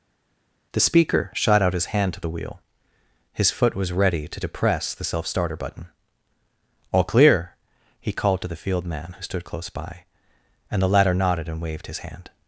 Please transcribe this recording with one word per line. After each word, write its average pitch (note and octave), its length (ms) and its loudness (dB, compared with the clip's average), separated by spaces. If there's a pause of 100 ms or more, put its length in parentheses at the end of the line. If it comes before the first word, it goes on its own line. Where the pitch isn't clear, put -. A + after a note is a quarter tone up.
(720)
The A2 80 0
speaker - 540 2
shot G#2 300 4
out F2+ 100 2
his F2+ 140 -2
hand G2 260 0
to - 80 -10
the E2 80 -4
wheel. E2 320 -8 (720)
His - 160 2
foot - 260 2
was F#2+ 160 -2
ready F2+ 360 2
to - 120 -10
depress F2 540 -2
the - 120 -8
self E2+ 200 -2
starter E2 320 -2
button. E2 300 -8 (1040)
"All F#2 140 4
clear?" A2 500 4 (440)
he - 140 -4
called F#2+ 300 0
to F#2 40 -6
the E2+ 160 -8
field F2+ 220 -2
man E2+ 320 -6
who F#2 60 -12
stood - 220 -6
close - 260 -8
by, - 340 -10 (640)
and F#2+ 140 0
the F#2 60 4
latter G2 260 6
nodded F2+ 340 0
and D#2+ 100 -4
waved D#2+ 280 -6
his - 120 -8
hand. E2 300 -12 (180)